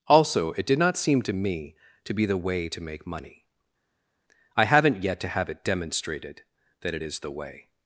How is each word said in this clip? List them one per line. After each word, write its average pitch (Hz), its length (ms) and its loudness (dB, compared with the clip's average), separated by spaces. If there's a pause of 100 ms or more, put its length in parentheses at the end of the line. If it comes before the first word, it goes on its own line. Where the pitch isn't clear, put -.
Also 139 460 4
it 95 120 -4
did 139 140 2
not 175 180 2
seem 139 260 2
to - 100 -2
me 92 420 -4 (300)
to - 80 -6
be 107 120 2
the 98 120 0
way 90 320 -2
to 87 120 -8
make 78 260 -10
money. 80 380 -12 (1120)
I 110 80 4
haven't 135 380 4
yet 92 180 -2
to 95 60 -6
have 92 220 -4
it 78 140 -12
demonstrated 82 800 -4 (380)
that 85 120 -4
it 80 100 -6
is 78 180 -8
the 76 120 -8
way. 71 380 -12 (160)